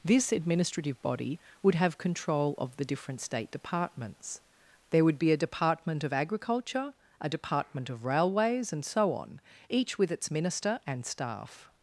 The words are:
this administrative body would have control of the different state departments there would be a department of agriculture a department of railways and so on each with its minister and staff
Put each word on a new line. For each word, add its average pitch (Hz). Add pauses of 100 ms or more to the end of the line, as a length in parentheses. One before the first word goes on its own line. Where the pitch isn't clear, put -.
this 247
administrative 170
body 131 (240)
would 196
have 170
control 147
of 127
the 143
different 135
state 113
departments - (520)
there 165
would 156
be 160
a 156
department 160
of 143
agriculture 233 (260)
a 156
department 143
of 117
railways 196
and 151
so 208
on - (280)
each -
with 175
its -
minister 180
and 123
staff 113 (140)